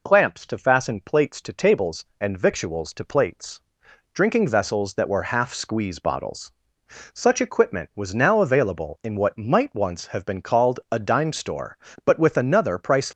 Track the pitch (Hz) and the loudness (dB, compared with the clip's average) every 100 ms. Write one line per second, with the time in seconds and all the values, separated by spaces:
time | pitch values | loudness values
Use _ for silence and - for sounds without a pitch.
0 | - 202 127 - - 117 131 131 135 104 | 6 4 4 -2 -10 -2 2 2 0 -8
1 | - 151 147 - - - 196 165 90 80 | 0 0 0 -4 -14 0 2 2 -2 -6
2 | - _ 101 92 143 - 95 80 80 - | -16 _ -4 0 -2 -2 -6 -6 -8 -10
3 | - 143 98 - - - _ _ _ _ | -2 0 -2 -4 -18 -18 _ _ _ _
4 | _ - 208 233 180 107 98 107 98 - | _ 0 0 2 2 2 0 -4 -2 -4
5 | 87 98 87 120 123 - - 110 101 85 | -2 -2 0 -2 -2 -6 -6 -4 -4 -4
6 | 82 67 50 - - _ _ _ _ - | -4 -4 -8 -12 -18 _ _ _ _ -20
7 | - - 240 247 247 - 226 92 76 - | -20 0 0 2 -2 0 0 0 -8 -10
8 | 98 107 147 220 160 131 107 85 76 76 | -6 2 2 4 4 2 2 -2 -8 -8
9 | 113 104 98 - 107 190 285 107 95 85 | -6 0 0 0 2 2 2 -2 -4 -4
10 | - 104 92 95 - 117 127 127 _ 113 | -8 -8 -6 -8 0 2 2 0 _ -4
11 | 107 120 156 - - 71 57 - - - | 0 0 0 -6 -8 -8 -10 -14 -20 -4
12 | - - 156 - 127 196 143 90 - 135 | 0 4 4 2 2 2 0 -4 0 0
13 | - | 2